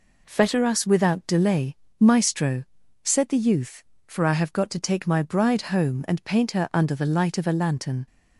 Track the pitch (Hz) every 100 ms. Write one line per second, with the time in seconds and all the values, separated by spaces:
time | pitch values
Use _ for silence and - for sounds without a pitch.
0 | _ _ - - 208 247 240 220 190 196
1 | 185 165 - 170 196 175 135 - - _
2 | 220 240 - - 143 127 135 - - _
3 | - - 269 262 226 180 123 - _ -
4 | _ - 160 156 165 - 196 175 - 190
5 | - 160 151 185 226 240 - 190 147 127
6 | - 170 - 214 233 190 170 170 160 143
7 | 151 160 180 175 170 165 170 143 - 127
8 | 127 _ _